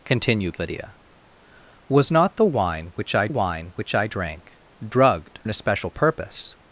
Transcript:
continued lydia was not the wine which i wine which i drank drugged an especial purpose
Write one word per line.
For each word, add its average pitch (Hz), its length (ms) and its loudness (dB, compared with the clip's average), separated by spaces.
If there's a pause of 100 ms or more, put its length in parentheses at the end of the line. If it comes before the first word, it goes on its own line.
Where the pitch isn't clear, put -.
continued 110 540 0
lydia - 360 -8 (920)
was 139 220 4
not 165 260 4
the 226 80 6
wine 90 500 0
which - 200 -4
i 107 120 2
wine 87 480 -2
which - 200 -6
i 110 120 2
drank 85 540 -8 (260)
drugged 110 560 2
an 110 80 -6
especial 101 400 -2
purpose - 640 -4 (160)